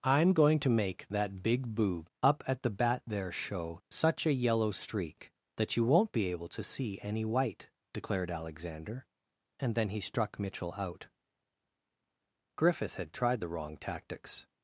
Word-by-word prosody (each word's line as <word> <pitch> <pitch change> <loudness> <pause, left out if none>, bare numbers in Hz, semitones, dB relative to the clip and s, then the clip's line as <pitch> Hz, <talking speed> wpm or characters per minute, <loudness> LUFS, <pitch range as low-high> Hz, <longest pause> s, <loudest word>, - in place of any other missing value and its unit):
"I'm 150 +8 +6
going 155 -2 +7
to 135 - +3
make 105 -6 +1
that 100 -2 -2
big 120 -1 +1
boob 90 -7 0
up 145 +2 +5
at 130 0 -1
the 120 - +2
bat 120 +4 +1
there 100 -5 -3
show 85 -3 -4
such 160 +1 +2
a 155 - +5
'yellow 115 -4 +3
streak' 95 -4 -5 0.3
that 110 +1 0
you 115 - +4
won't 170 - +6
be 100 -6 +1
able 85 -1 -5
to - - -6
see 110 -7 -2
any 110 +2 -2
white," 120 +2 -1 0.2
declared 90 -2 -2
Alexander, 80 +7 -7 0.5
and 120 -4 -1
then 110 -3 +2
he 105 +1 -4
struck 105 0 -2
Mitchell 95 -3 -4
out. 95 -3 -6 1.5
Griffith - - +2
had - - -7
tried 120 -4 +1
the 85 - -4
wrong 75 -2 -6
tactics. - - -7
110 Hz, 165 wpm, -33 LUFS, 90-125 Hz, 1.5 s, going